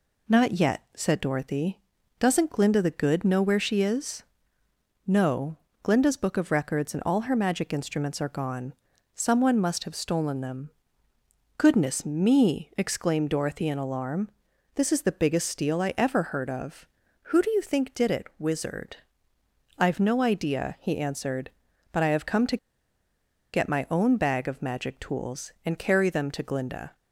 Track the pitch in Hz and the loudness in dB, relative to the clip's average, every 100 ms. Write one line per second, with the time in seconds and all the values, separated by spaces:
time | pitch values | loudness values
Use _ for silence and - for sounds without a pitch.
0 | _ _ - 226 247 170 151 - _ - | _ _ 4 4 4 2 2 0 _ -4
1 | - 151 139 131 - 139 170 - _ _ | 0 0 0 -2 -4 -2 -2 -4 _ _
2 | _ _ 247 262 320 - 208 214 175 - | _ _ 2 2 0 2 4 4 0 0
3 | 143 170 190 190 196 202 - 208 196 247 | 0 2 2 2 2 0 0 0 0 -2
4 | 294 - _ _ _ _ _ _ _ _ | -6 -12 _ _ _ _ _ _ _ _
5 | - 196 175 123 143 160 _ _ - 220 | 0 2 4 0 -4 -10 _ _ 2 4
6 | 285 269 190 190 170 151 - 151 147 156 | 4 2 -2 -2 0 0 0 -2 -2 -4
7 | - 196 233 254 196 170 160 143 - 151 | -2 -2 0 0 0 -2 -2 -4 -4 -4
8 | 143 - 143 143 135 127 127 - _ _ | -4 -4 -6 -4 -6 -6 -10 -14 _ _
9 | _ - - 233 262 240 180 170 - - | _ -6 0 4 4 4 2 -2 -8 -10
10 | - 165 151 139 127 131 147 _ _ _ | -4 -2 0 -4 -6 -8 -12 _ _ _
11 | _ _ _ _ _ - 302 262 135 - | _ _ _ _ _ 4 4 6 0 -2
12 | 151 151 196 277 214 156 160 - 190 - | -4 0 4 6 4 2 -6 -6 -4 -2
13 | 175 156 147 143 143 - 160 139 135 131 | 0 0 0 0 -2 -4 -4 -4 -4 -6
14 | 127 160 208 _ _ _ _ - 277 302 | -4 -4 -6 _ _ _ _ -4 0 2
15 | - - 156 165 - - 143 165 185 - | 0 2 2 2 -2 -2 -2 0 -2 0
16 | 233 220 170 143 131 127 135 - - _ | 0 0 -2 -6 -6 -6 -10 -14 -20 _
17 | _ _ - 330 359 427 - 277 262 - | _ _ 0 2 4 0 0 -2 -2 -2
18 | 240 147 - _ 151 160 - - - - | 0 0 -6 _ -4 -2 -6 -10 -14 -20
19 | _ _ _ _ _ _ _ - 180 170 | _ _ _ _ _ _ _ 0 0 2
20 | 202 240 254 214 151 131 135 - - 156 | 2 2 2 0 -2 -2 -4 -6 -4 -2
21 | 147 143 139 131 131 _ _ _ _ 165 | -4 -4 -6 -6 -8 _ _ _ _ -2
22 | 160 156 - 214 247 240 _ _ _ _ | 0 0 0 0 0 -2 _ _ _ _
23 | _ _ _ _ _ - - 143 - 165 | _ _ _ _ _ -4 -2 -2 -2 0
24 | 233 240 147 131 131 131 131 127 131 - | 2 2 2 0 -4 -6 -6 -4 -8 -10
25 | - 131 - 131 - _ 165 165 - 190 | -8 -6 -6 -10 -14 _ -6 -4 0 2
26 | 190 160 143 - 143 139 127 117 139 _ | 2 0 -4 -6 -6 -4 -4 -8 -14 _
27 | _ | _